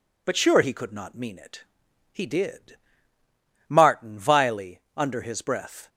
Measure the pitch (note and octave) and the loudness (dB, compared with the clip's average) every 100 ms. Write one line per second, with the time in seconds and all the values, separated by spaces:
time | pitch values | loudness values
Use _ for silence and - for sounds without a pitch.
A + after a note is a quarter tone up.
0 | _ _ - - E4 C#4+ C3+ A2+ A#2 G#2 | _ _ -6 0 4 4 4 -4 -10 -10
1 | F#2 A#2 A#2+ F2 C#2+ - _ _ _ _ | -14 -12 -12 -12 -20 -20 _ _ _ _
2 | _ - D#3 D#3 G3 - _ - _ _ | _ -10 -6 -4 -6 -10 _ -20 _ _
3 | _ _ _ _ _ _ _ D3+ D#3 - | _ _ _ _ _ _ _ 6 6 4
4 | A2+ G#2 G2 D3 B2+ G#2+ F#2+ F2+ _ - | -10 -6 2 2 2 -2 -10 -16 _ -6
5 | C#3+ A#2+ G#2+ G#2+ - A#2 - - - | -4 -4 -8 -8 -6 -6 -8 -20 -20